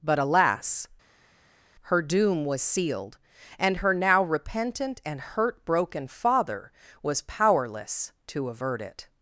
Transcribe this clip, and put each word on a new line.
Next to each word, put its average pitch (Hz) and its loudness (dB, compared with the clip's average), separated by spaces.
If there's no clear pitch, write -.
But 151 2
alas! 143 2
her 175 2
doom 175 2
was 139 -2
sealed, 117 -4
and 190 2
her 190 2
now 185 4
repentant 226 -4
and 147 -8
hurt - -4
broken 170 -2
father 165 0
was 147 -2
powerless 127 0
to 135 -4
avert 123 -4
it. - -14